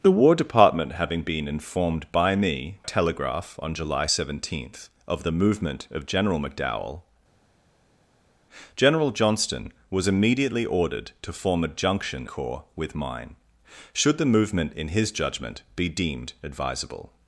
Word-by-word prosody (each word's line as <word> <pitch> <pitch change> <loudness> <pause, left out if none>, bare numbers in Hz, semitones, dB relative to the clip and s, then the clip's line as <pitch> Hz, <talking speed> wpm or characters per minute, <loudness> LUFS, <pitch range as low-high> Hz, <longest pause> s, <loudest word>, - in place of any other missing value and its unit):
"The 195 - +10
War 165 -4 +8
Department 160 -2 +5
having 85 0 -2
been 80 -2 -3
informed 80 +2 -3
by 90 +3 +4
me, 90 -3 -1
telegraph - - -2
on 80 +2 -5
July 80 -1 -2
seventeenth, 75 0 -2 0.2
of 90 - -4
the 85 - -1
movement 100 +5 0
of - - -8
General 95 -3 +1
McDowell, 70 +2 -5 1.7
General 145 +2 +5
Johnston 110 -2 +1 0.2
was 95 0 0
immediately 120 +5 +3
ordered 90 -6 -1
to - - -10
form 90 -3 0
a 80 - 0
junction 95 -7 -2
corps - - -8
with 80 +1 -6
mine, 65 -5 -7 0.6
should 150 +1 +4
the 160 - +1
movement 105 - +2
in 80 -1 -6
his 110 +5 +1
judgment 105 - -4
be 90 - 0
deemed 75 -8 -4
advisable. 65 -3 -6
90 Hz, 135 wpm, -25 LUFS, 75-110 Hz, 1.7 s, The